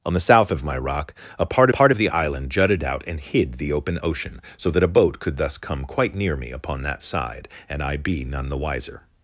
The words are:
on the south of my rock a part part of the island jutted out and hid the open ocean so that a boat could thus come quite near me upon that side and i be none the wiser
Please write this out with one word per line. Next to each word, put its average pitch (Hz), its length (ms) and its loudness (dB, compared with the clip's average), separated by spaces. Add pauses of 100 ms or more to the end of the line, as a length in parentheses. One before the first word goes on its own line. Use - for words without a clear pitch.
on 85 120 0
the 90 40 2
south 113 300 6
of 73 140 -2
my 71 120 -4
rock 69 380 -4 (240)
a 98 80 0
part 131 240 4
part 135 220 6
of 120 80 4
the 107 120 2
island 71 420 -2
jutted 95 320 2
out 67 240 -4
and 80 120 -6
hid 65 360 0
the 73 160 -4
open 73 300 -2
ocean - 400 -4 (160)
so - 140 0
that 82 120 4
a 85 40 2
boat 90 300 4
could 71 200 -4
thus 76 180 -2
come 67 300 -6
quite 117 280 -2
near 95 220 0
me 62 160 -8
upon 67 300 -8
that 69 200 -6
side 62 460 -6 (220)
and 73 120 -6
i 71 140 -2
be 71 300 -4
none 67 240 -6
the 67 80 -4
wiser 69 460 -6 (200)